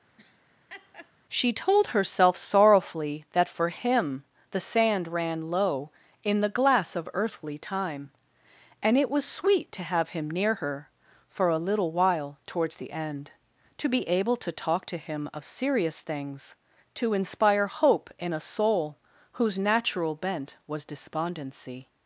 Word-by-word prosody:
She 245 Hz, -1 st, +2 dB
told 400 Hz, -, +3 dB
herself 185 Hz, -3 st, +4 dB
sorrowfully 165 Hz, -7 st, +4 dB
that 175 Hz, 0 st, +3 dB
for 170 Hz, 0 st, 0 dB
him 170 Hz, -, -1 dB, 0.3 s
the 190 Hz, -, -2 dB
sand 210 Hz, -4 st, +2 dB
ran 165 Hz, -1 st, -3 dB
low 175 Hz, -6 st, 0 dB, 0.3 s
in 205 Hz, -1 st, +1 dB
the 210 Hz, -, +2 dB
glass 245 Hz, -6 st, +3 dB
of 170 Hz, 0 st, -4 dB
earthly 170 Hz, -8 st, -4 dB
time, 160 Hz, -8 st, -5 dB, 0.7 s
and 220 Hz, +4 st, +4 dB
it 275 Hz, -3 st, +3 dB
was 285 Hz, -1 st, +1 dB
sweet 390 Hz, -2 st, +3 dB
to 185 Hz, -, -6 dB
have 170 Hz, -2 st, -1 dB
him 155 Hz, -3 st, -5 dB
near 205 Hz, +6 st, +1 dB
her 145 Hz, -6 st, -6 dB, 0.4 s
for 185 Hz, -3 st, +1 dB
a 160 Hz, -1 st, +2 dB
little 190 Hz, 0 st, 0 dB
while 165 Hz, -5 st, +1 dB
towards 165 Hz, -2 st, -3 dB
the -, -, -11 dB
end; 150 Hz, -2 st, -7 dB, 0.4 s
to 295 Hz, -, -1 dB
be 255 Hz, 0 st, 0 dB
able 195 Hz, +8 st, +1 dB
to 170 Hz, -7 st, -6 dB
talk 170 Hz, +2 st, -1 dB
to 175 Hz, -, -5 dB
him 150 Hz, -2 st, -7 dB
of 150 Hz, -, -10 dB
serious 250 Hz, -, -1 dB
things, 140 Hz, -3 st, -8 dB, 0.4 s
to 230 Hz, -3 st, -1 dB
inspire 205 Hz, +1 st, +3 dB
hope 300 Hz, +8 st, +3 dB
in 175 Hz, -1 st, -3 dB
a 155 Hz, -, -3 dB
soul 180 Hz, -8 st, 0 dB, 0.4 s
whose 220 Hz, -5 st, 0 dB
natural 195 Hz, -6 st, +1 dB
bent 155 Hz, -4 st, -6 dB
was 150 Hz, -1 st, -6 dB
despondency. 140 Hz, -4 st, -7 dB
175 Hz, 145 wpm, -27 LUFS, 155-210 Hz, 0.7 s, herself